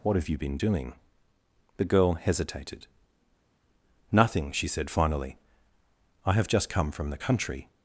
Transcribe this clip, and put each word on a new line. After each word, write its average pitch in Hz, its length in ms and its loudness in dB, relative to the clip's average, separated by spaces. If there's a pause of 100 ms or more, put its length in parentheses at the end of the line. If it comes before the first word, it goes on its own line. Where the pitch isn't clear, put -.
What 104 120 2
have 85 140 0
you 76 100 -2
been 69 180 -4
doing?" 78 380 -2 (800)
The - 80 -2
girl 92 300 6
hesitated. - 760 -4 (1200)
"Nothing." 101 400 4
she - 160 -4
said 76 220 -6
finally; 76 480 0 (880)
"I 92 80 2
have 107 140 2
just - 200 0
come 78 240 -2
from 73 180 -6
the 71 80 -8
country." 73 520 -4 (160)